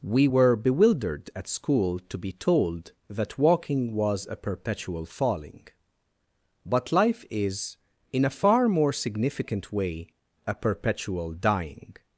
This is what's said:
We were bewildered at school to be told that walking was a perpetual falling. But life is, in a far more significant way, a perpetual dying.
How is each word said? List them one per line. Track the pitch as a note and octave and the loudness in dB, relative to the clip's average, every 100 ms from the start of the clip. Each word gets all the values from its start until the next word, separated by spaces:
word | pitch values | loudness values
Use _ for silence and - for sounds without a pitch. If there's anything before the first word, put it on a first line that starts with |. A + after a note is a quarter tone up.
We | G2 A#2+ | 0 2
were | C#3 C3 B2+ | 4 6 4
bewildered | A2+ B2+ C3+ A3 E3+ F#2 D2+ - | 4 2 4 4 4 -2 -6 -10
at | F#2+ - | -12 -10
school | - - C3+ F#2 F2+ | -8 0 2 2 -2
to | _ F#2+ | _ -8
be | F#2+ | -8
told | - - E3+ F2+ E2+ - _ _ | -4 2 2 2 -2 -12 _ _
that | G#2 G#2 - | -6 -6 2
walking | D3 E3+ - C#3 A#2+ | 2 2 0 -4 -2
was | G#2+ G#2 G2+ - | 0 0 -2 -6
a | - | -8
perpetual | - F2+ - G#2 - E2 | -6 -6 -6 -6 -6 -8
falling. | D#2+ - C3 F2+ D2+ - - _ _ _ _ _ _ _ _ _ | -8 -2 -2 -2 -8 -18 -20 _ _ _ _ _ _ _ _ _
But | - B2 - | -2 -2 2
life | E3+ A3+ A3+ - | 2 2 -2 -8
is, | G#2+ G2+ G2+ - - _ _ _ | -4 -2 -4 -10 -14 _ _ _
in | B2+ | 0
a | C3+ | 0
far | - G3 A#3 A#3+ | 2 4 4 4
more | F3 D3 | 4 2
significant | C3+ B2 G#2+ C3 - - G#2 - | 0 -4 -2 -2 -2 -4 -4 -4
way, | G2+ F#2 D#2+ F2 _ _ _ - | -2 -2 -4 -12 _ _ _ -8
a | |
perpetual | G#2 A2+ G2 A#2+ - - F2+ E2 | -4 -2 -2 -4 -4 -4 -4 -4
dying. | E2 G#2+ G2 D#2+ - - - _ | 0 0 0 -4 -12 -20 -20 _